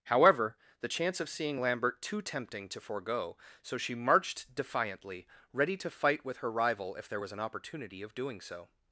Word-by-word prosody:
However, 115 - +8 0.2
the 120 - -2
chance 180 +7 0
of 165 - -3
seeing 145 -5 -2
Lambert 125 0 +2
too 210 0 -3
tempting 120 - -6
to - - -6
forego, - - -4 0.3
so - - -5
she 125 - -2
marched 130 +2 +4
defiantly, 100 - -3 0.2
ready 140 +9 +3
to 175 -2 -5
fight 145 -1 +3
with 130 -1 -6
her - - -2
rival 115 -2 +1
if - - -11
there 105 - -4
was 100 0 -7
an 100 - -8
opportunity 110 - -7
of 105 +1 -11
doing 125 -6 -5
so. 85 +1 -11
125 Hz, 190 wpm, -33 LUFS, 105-145 Hz, 0.3 s, However